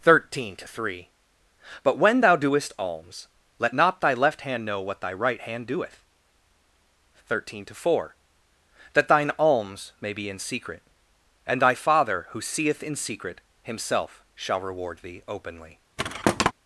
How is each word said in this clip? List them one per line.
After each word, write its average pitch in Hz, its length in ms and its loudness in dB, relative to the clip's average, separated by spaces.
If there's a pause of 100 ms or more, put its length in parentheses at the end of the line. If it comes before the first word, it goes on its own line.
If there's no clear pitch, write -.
Thirteen 135 520 4
to - 120 -18
three 95 440 -8 (720)
But 127 140 4
when 220 240 6
thou 175 160 6
doest 143 420 0
alms 87 480 -8 (300)
let 117 180 0
not 170 260 2
thy 147 140 2
left 131 280 2
hand 127 220 -4
know 104 160 -4
what 98 220 -6
thy 92 100 -6
right 113 300 -2
hand 117 260 -10
doeth; 120 380 -8 (1120)
thirteen - 480 -6
to 104 100 -18
four 123 440 -2 (760)
That 147 160 2
thine 147 300 4
alms 117 640 2
may 104 100 -4
be 104 160 -6
in 98 100 -8
secret; - 440 -10 (640)
and 123 160 0
thy 127 120 6
Father 120 580 0
who 110 100 -8
seeth 151 420 -4
in 151 120 -8
secret, 98 440 -10 (220)
himself 110 720 -6
shall 98 260 -4
reward 92 380 -8
thee 90 300 -16
openly. 85 520 -12 (840)